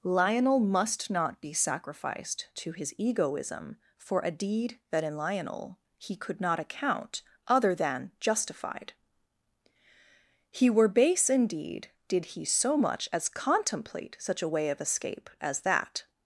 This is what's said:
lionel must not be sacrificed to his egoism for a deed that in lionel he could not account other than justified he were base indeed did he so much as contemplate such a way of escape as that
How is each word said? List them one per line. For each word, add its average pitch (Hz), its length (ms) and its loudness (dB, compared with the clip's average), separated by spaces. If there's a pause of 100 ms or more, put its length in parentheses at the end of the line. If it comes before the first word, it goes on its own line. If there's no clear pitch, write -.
lionel 220 560 4
must 196 500 2
not 170 320 -2
be 147 120 -10
sacrificed - 1000 -4
to - 160 -8
his 151 260 -8
egoism 190 800 -2 (200)
for 185 260 -2
a 175 80 -2
deed 220 480 -2 (100)
that 160 140 0
in 151 120 -4
lionel 175 600 -4 (200)
he - 180 -8
could - 260 -8
not 170 180 2
account - 640 -4 (260)
other 226 280 6
than 135 440 -2
justified - 760 -2 (1600)
he 254 200 4
were 220 180 6
base 262 420 4
indeed 220 600 0 (180)
did 180 180 0
he - 180 -10
so 262 320 2
much 240 380 0
as 165 160 -2
contemplate - 920 -2
such - 220 -4
a 170 80 -2
way 151 200 0
of 143 120 -4
escape - 480 -6 (100)
as 143 220 -4
that - 420 0 (220)